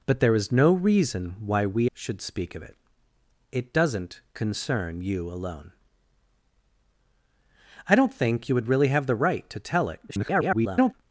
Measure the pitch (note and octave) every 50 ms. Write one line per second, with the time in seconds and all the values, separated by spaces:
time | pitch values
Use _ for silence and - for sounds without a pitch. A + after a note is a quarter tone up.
0 | _ - C3+ - B2+ A#2 A2+ A2 G2 - B2 B2 C#3 E3 F#3 F#3 F3+ G#3 G#3 G3+
1 | E3 - - F#2+ F2+ F2 F#2 G#2 G#2+ G2+ G#2 G#2 G#2 G2+ F#2+ A#2 A#2 B2 _ -
2 | - - G#2+ F#2+ - - _ G#2 F2 - - - - - - _ _ _ _ _
3 | _ _ _ _ _ _ _ _ _ _ - B2 B2 - - D#3+ E3+ D#3 A#2 G2
4 | F2+ F2 - - _ _ _ - A#2 G#2+ G2+ - - - C3 A2 F2+ E2+ E2 F2
5 | F2+ F#2+ G2 F2+ E2+ E2+ F2 F2+ F#2 F2+ E2 D2 C#2+ F2 _ _ _ _ _ _
6 | _ _ _ _ _ _ _ _ _ _ _ _ _ _ _ _ _ _ _ _
7 | _ _ _ _ _ _ _ _ _ _ _ _ _ - - - - - G3 A#3+
8 | C4+ A#3 - - C3 A#2 A#2 A#2 - - C3 B2 A2 A2+ C3 C3+ D3 C3 C#3 D3
9 | C#3 B2+ A#2+ G#2+ C#3 F3+ D#3 - - _ - G#2+ - - - F3 D3 F2+ D#2+ -
10 | - - - G2 G2 - A#2 A#2 - - - A2 A2+ G#2 F#2 - C4 A#3+ - _
11 | _ _